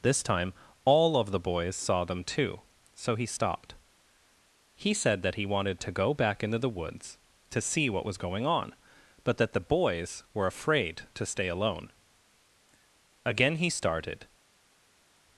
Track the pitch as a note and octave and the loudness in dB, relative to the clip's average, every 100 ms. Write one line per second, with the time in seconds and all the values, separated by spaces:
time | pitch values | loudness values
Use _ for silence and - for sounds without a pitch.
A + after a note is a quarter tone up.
0 | A#2+ C3+ - F#2 F2+ - - _ - D3+ | 2 2 2 0 0 -6 -20 _ 6 6
1 | E3 D3 G2 F#2+ F2+ F2 F2 - - F#2 | 6 4 2 0 0 0 0 -2 0 0
2 | F2 F2+ - - C3 - - _ _ - | 0 -4 -4 -2 -2 -4 -16 _ _ -6
3 | - A2+ A#2+ - G2+ - - - _ _ | -4 -2 -4 -2 -2 -2 -8 -20 _ _
4 | _ _ _ _ _ _ _ _ - G#3+ | _ _ _ _ _ _ _ _ -2 2
5 | B2+ G2 F#2 G2 G2 G2+ G2 F#2 - F#2+ | 2 2 0 -2 -2 0 0 -2 -4 0
6 | G2+ D3 A2 G2+ G#2+ A2+ B2+ F#2+ E2 E2+ | 0 2 0 0 -2 -2 -2 -4 -8 -10
7 | - - _ _ _ A#2+ - - C#3 F#2+ | -18 -20 _ _ _ -4 -2 0 0 0
8 | G#2+ F#2+ F2+ F#2+ C#3 D#3+ - - - - | -4 -6 -4 -2 0 0 -2 -12 -20 -20
9 | - - - A#2+ A2+ - - E3 D#3 E2+ | -20 -4 -2 2 2 0 0 2 2 0
10 | F2 - - G#2+ F#2+ - - D3+ E2+ E2 | -4 -10 -10 -2 -2 0 0 2 0 -6
11 | - - G#2 - F#2 F2 G#2+ E2 E2 _ | -16 -8 -6 -2 -2 0 -2 -2 -10 _
12 | _ _ _ _ _ _ _ _ _ _ | _ _ _ _ _ _ _ _ _ _
13 | _ _ B2 A2 C3 D#3+ E3+ - F#2 D#2+ | _ _ -4 2 2 4 -2 0 -2 -2
14 | - - - _ _ _ _ _ _ _ | -4 -10 -14 _ _ _ _ _ _ _
15 | _ _ _ | _ _ _